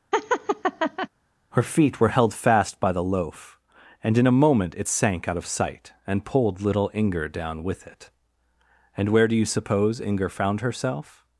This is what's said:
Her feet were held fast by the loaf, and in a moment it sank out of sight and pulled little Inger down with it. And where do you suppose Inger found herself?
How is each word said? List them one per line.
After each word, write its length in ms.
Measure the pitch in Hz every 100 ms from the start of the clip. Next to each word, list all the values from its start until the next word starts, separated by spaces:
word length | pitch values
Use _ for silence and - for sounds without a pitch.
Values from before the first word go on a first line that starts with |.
| _ 427 - 466 - - 370 - 311 - 359 _ _ _ _
Her 100 | -
feet 380 | - - 147 -
were 80 | 113
held 260 | - 113
fast 460 | - 127 110 95 -
by 120 | 98
the 120 | 90
loaf, 540 | 90 95 80 - - _ _ _ - _
and 140 | 113 113
in 100 | 127
a 140 | 127
moment 340 | 151 123 87 90
it 120 | 101
sank 400 | - 110 87 -
out 100 | 85
of 100 | -
sight 460 | - 85 - - _ -
and 180 | 98
pulled 360 | - 135 110 92
little 300 | 101 101 101
Inger 320 | 104 107 85 76
down 380 | 85 80 80
with 240 | 90 - -
it. 220 | - - _ _ _ _ _ _ _ _ -
And 120 | 101
where 180 | 110 113
do 80 |
you 100 | 113
suppose 560 | 107 - - 101 107 117
Inger 280 | 101 101 95
found 320 | - 98 104
herself? 640 | 127 - 131 139 - _ _